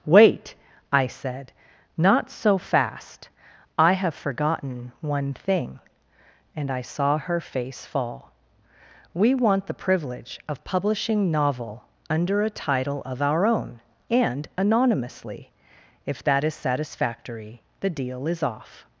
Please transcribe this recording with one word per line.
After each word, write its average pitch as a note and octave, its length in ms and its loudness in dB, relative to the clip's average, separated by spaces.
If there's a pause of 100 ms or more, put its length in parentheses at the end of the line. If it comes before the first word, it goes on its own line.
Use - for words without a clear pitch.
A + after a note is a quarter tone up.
"Wait," E3+ 500 6 (360)
I C3+ 160 4
said, C3 460 -10 (440)
"not F#3 320 2
so G3+ 280 2
fast. - 720 -2 (480)
I E3 160 6
have F#3 220 -2
forgotten B2+ 760 -4 (100)
one C#3+ 320 -2
thing," C#3 460 -4 (760)
and C#3+ 160 -4
I B2+ 100 -4
saw C#3+ 360 0
her E3+ 220 -2
face C3 460 -6
fall. B2 460 -6 (840)
"We A3+ 220 4
want G3+ 320 2
the - 60 -8
privilege C3+ 760 -4
of C#3+ 160 -6
publishing G#3 640 0
novel B2+ 540 -2 (260)
under F3+ 320 0
a G#3+ 80 0
title C#3+ 560 -2
of B2+ 160 -4
our D3+ 240 2
own, A#2+ 360 -2 (280)
and D3+ 380 0 (100)
anonymously. G3 920 0 (540)
If - 180 -6
that C#3 200 2
is D#3 120 -2
satisfactory, B2 1040 -6 (180)
the F#3+ 100 -2
deal B2+ 380 -4
is E3+ 140 -4
off." - 460 -6 (120)